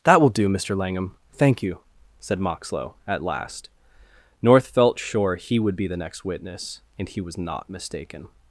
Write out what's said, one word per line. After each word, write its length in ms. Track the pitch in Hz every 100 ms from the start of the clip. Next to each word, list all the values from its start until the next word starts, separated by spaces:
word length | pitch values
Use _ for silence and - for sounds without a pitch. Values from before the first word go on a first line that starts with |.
"That 160 | - 175
will 100 | 143
do, 200 | 110 101
Mister 260 | 98 -
Langham. 400 | 98 92 92 92 - _
Thank 280 | - 143 123
you," 180 | 95 87 _ _ _ _
said 200 | - 95
Moxlow 560 | 92 80 - 80 64 - -
at 160 | 90
last. 460 | 85 71 - - - _ _ _ - _ _ _
North 240 | 117 127
felt 320 | - 123 120 -
sure 380 | - 113 98
he 240 | 90 - 117
would 160 | 107
be 120 | 92 95
the 100 | 87
next 280 | 82 -
witness, 560 | 95 85 92 87 - - _ -
and 100 | 95
he 140 | -
was 160 | 87 85
not 320 | 85 78 -
mistaken. 600 | 95 - 73 - 78 - _ _